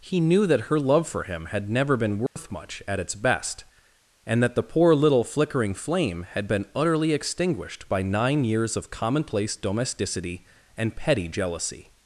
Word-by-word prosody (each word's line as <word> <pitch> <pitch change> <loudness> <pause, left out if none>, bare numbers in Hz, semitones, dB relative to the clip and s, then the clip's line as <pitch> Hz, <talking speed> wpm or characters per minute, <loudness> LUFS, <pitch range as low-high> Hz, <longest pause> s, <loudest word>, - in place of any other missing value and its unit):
He 185 -1 -2
knew 180 +6 +5
that - - +4
her 155 -1 +1
love 150 +3 +4
for 160 - -4
him 85 -3 -8
had 100 +3 -5
never 135 +5 +2
been 110 -4 -1
worth 125 +6 -6
much - - -10
at - - -2
its - - -4
best, - - -1 0.6
and 115 +2 +2
that 120 - +2
the - - +2
poor 165 0 +6
little 140 -5 +5
flickering 125 -8 -1
flame 115 - -2
had 100 +2 -6
been 100 -2 0
utterly 155 +1 +2
extinguished 170 +3 -3
by 95 - 0
nine 120 +10 +1
years 110 -1 0
of - - -6
commonplace 115 -5 -2
domesticity 95 -5 -4 0.3
and 110 0 -3
petty 95 -5 0
jealousy. 85 0 -5
115 Hz, 175 wpm, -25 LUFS, 100-150 Hz, 0.6 s, poor